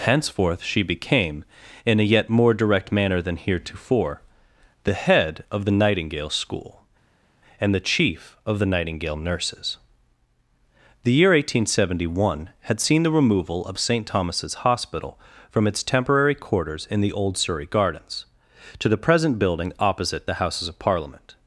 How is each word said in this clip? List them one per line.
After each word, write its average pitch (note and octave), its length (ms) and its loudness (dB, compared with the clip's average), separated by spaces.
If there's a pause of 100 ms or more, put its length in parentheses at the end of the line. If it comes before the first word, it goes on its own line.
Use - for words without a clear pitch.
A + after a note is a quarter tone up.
Henceforth G#2 600 0
she - 180 -2
became, E2+ 640 -2 (400)
in A2 140 4
a G#2+ 120 2
yet G#2+ 160 4
more A#2 280 4
direct G#2 360 0
manner G2 300 2
than E2+ 160 -6
heretofore, F2+ 880 -4 (600)
the G2 120 -2
head F#2+ 560 0
of G#2 120 -4
the G2+ 140 2
Nightingale D#2+ 540 0
School, - 500 -8 (800)
and G2+ 140 2
the F#2+ 60 2
Chief - 640 -2
of G#2+ 140 -2
the G#2 60 2
Nightingale E2 520 -2
Nurses. - 600 -6 (1300)
The B2 100 2
year F3+ 200 6
eighteen C#3+ 320 2
seventy F2+ 600 0
one D#2+ 260 -4 (100)
had A2 180 -4
seen D#3 220 2
the E3 80 2
removal G#2 560 2
of G2 140 -10
Saint A#2 260 -2
Thomas's - 600 -4
Hospital - 540 -2 (300)
from A2 160 2
its G#2 160 -2
temporary C#3 540 0
quarters D#2+ 560 -4
in G#2 100 0
the G2+ 120 0
old G2 260 -2
Surrey D#2 260 -4
Gardens - 640 -2 (500)
to - 100 -2
the G#2+ 140 2
present D#3+ 380 2
building F2 400 0
opposite F#2 500 -2
the F#2 160 -2
Houses F2 240 -4
of E2+ 140 -10
Parliament. D#2+ 560 -4 (100)